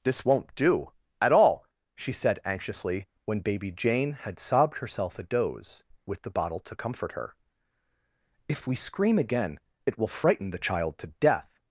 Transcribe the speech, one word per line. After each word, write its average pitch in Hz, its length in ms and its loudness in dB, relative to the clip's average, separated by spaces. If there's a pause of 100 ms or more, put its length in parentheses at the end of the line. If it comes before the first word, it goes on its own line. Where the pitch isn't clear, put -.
"This - 220 0
won't 131 300 2
do, 135 380 2 (280)
at 120 100 4
all," 160 360 4 (260)
she - 180 -6
said 113 320 0
anxiously, 98 600 -4 (200)
when 107 160 -2
baby 101 280 -2
Jane 120 440 0
had 107 260 -12
sobbed 147 400 2
herself 101 400 -6
a 101 40 -10
doze, 85 600 -4 (240)
with 98 160 -8
the 113 80 -8
bottle 85 300 -2
to - 140 -14
comfort - 360 -6
her. - 240 -10 (1120)
"If - 160 -4
we 127 100 0
scream 208 440 2
again 113 400 0 (260)
it - 140 0
will 110 80 2
frighten 156 420 2
the 87 80 -6
child 85 400 -2
to - 100 -10 (120)
death." 123 340 2 (160)